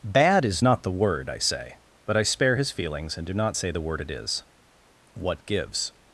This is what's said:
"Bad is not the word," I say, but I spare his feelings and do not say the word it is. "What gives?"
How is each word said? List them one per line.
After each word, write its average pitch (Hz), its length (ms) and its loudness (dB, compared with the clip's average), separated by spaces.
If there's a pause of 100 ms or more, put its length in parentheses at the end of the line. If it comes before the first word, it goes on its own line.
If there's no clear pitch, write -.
"Bad 147 420 4
is 101 180 2
not 123 220 6
the 95 80 -2
word," 90 380 0
I 58 100 -8
say, - 380 -4 (300)
but 107 100 0
I 110 60 4
spare 127 340 2
his 135 140 0
feelings 80 460 -6
and 85 100 -8
do 92 60 -6
not 107 240 0
say 92 160 -4
the 85 100 -4
word 80 200 -4
it 80 100 -8
is. - 320 -6 (720)
"What 87 320 -4
gives?" - 480 -4 (200)